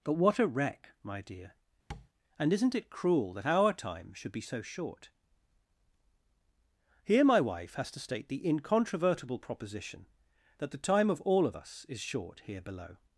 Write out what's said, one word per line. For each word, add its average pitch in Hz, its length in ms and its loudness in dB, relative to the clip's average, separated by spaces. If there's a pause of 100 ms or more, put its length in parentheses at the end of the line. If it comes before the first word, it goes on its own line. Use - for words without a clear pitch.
But 151 100 0
what 180 260 6
a 226 80 4
wreck, 135 420 -2 (140)
my 101 180 -6
dear: 92 320 -14 (840)
and 156 140 4
isn't 240 220 2
it - 140 -4
cruel 139 440 2
that 101 120 -10
our 190 280 4
time 87 400 -8
should - 180 -10
be 110 100 -6
so 117 200 -8
short?" - 500 -10 (1900)
Here 240 220 6
my 247 160 8
wife 90 340 -4
has - 160 -6
to - 80 -14
state - 300 -6
the 139 180 -4
incontrovertible 165 920 0
proposition, 101 680 -10 (540)
that 143 120 -6
the - 160 -10
time 208 240 4
of 175 120 -2
all 190 220 4
of 113 120 -2
us - 340 -16
is 117 100 -8
short 92 420 -8
here 98 200 -10
below. 90 380 -12 (200)